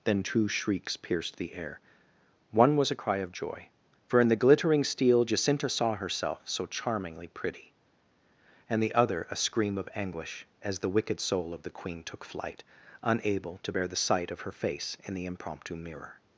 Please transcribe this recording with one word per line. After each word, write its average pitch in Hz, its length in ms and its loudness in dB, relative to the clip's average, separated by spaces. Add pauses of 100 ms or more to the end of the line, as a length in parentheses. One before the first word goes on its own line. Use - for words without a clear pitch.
Then 101 200 2
two 110 240 2
shrieks - 500 -2
pierced - 400 -4
the 87 160 -8
air. 80 260 -10 (720)
One 123 260 6
was 139 140 2
a 131 60 0
cry 101 220 -2
of 95 140 -6
joy, - 380 -10 (380)
for 123 120 6
in 120 100 6
the 113 60 8
glittering 147 480 6
steel 123 420 6
Jacinta 123 440 0
saw 113 260 0
herself, 92 500 -4
so - 200 -4
charmingly 87 600 -6
pretty - 400 -8 (1000)
and 110 120 2
the 107 140 0
other 104 340 2
a - 60 -6
scream 104 420 0
of 95 180 -6
anguish, 87 520 -8 (140)
as 101 180 -4
the - 80 -2
wicked 92 320 0
soul 85 340 -2
of 82 100 -12
the 90 60 -8
queen 85 340 -10
took - 200 -12
flight, - 400 -10 (380)
unable 101 640 -2
to - 80 -4
bear 92 180 -2
the 90 80 -8
sight 90 360 0
of 87 100 -8
her 95 100 -8
face - 440 -6 (100)
in 101 100 -6
the 90 100 -6
impromptu 87 500 -8
mirror. 82 440 -12 (200)